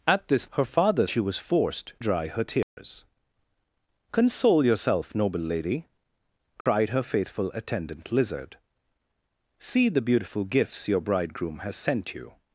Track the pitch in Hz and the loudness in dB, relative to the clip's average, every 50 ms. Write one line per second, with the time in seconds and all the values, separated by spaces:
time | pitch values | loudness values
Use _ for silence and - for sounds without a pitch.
0 | _ - 185 196 _ - 143 123 - - - - 135 - - 165 180 214 202 143 | _ 2 2 2 _ 0 0 0 0 -2 -2 -2 -2 0 2 2 2 4 4 2
1 | 101 - - 120 101 98 95 - - - 180 165 113 78 71 - - - - _ | 0 2 0 -2 -2 -2 -4 -6 -4 0 2 2 2 0 -2 -6 -12 -14 -16 _
2 | 123 107 92 85 80 82 - 113 113 - - 131 107 _ _ - - - - - | -2 -2 0 0 -2 -4 -4 -6 -6 -2 -2 -4 -4 _ _ -18 -16 -16 -16 -16
3 | - _ _ _ _ _ _ _ _ _ _ _ _ _ _ _ _ _ _ _ | -18 _ _ _ _ _ _ _ _ _ _ _ _ _ _ _ _ _ _ _
4 | _ _ - 233 233 247 - - - 233 185 156 139 120 113 98 - 127 104 87 | _ _ 2 2 2 2 2 4 4 6 6 6 6 4 4 2 2 0 0 0
5 | 78 - - 107 104 98 85 87 82 80 85 82 78 85 113 156 165 _ _ _ | -2 -4 -2 0 0 0 0 -2 -4 -2 -2 -2 -2 -2 -4 -4 -6 _ _ _
6 | _ _ _ _ _ _ _ _ _ _ _ - - 127 107 107 110 104 120 131 | _ _ _ _ _ _ _ _ _ _ _ -4 -2 0 2 2 0 0 0 -4
7 | 127 - - 107 92 - - - 98 92 - 110 - - 123 98 82 76 78 73 | -2 0 -2 -2 -2 -2 -4 -4 -4 -4 -4 -8 -8 -6 -6 -6 -6 -8 -10 -12
8 | - - 113 131 127 98 85 69 65 - - _ _ _ _ _ _ _ _ _ | -8 -2 0 0 0 0 -4 -8 -10 -14 -20 _ _ _ _ _ _ _ _ _
9 | _ _ _ _ _ _ _ _ _ _ _ _ - - - 254 247 233 170 135 | _ _ _ _ _ _ _ _ _ _ _ _ -6 0 2 2 2 4 2 0
10 | 113 120 123 117 98 - - 104 101 95 110 135 113 - - - - - 101 92 | 2 4 2 2 2 -2 -4 -4 -4 0 2 0 0 0 -4 -6 -2 0 0 0
11 | 82 101 98 92 87 80 78 - 87 82 78 73 92 101 98 - - - 139 110 | 2 0 0 0 0 -4 -4 -6 -6 -6 -6 -8 -8 -6 -4 -2 -2 0 -2 -2
12 | 92 - - - 60 60 - _ _ _ | -4 -8 -12 -12 -14 -16 -20 _ _ _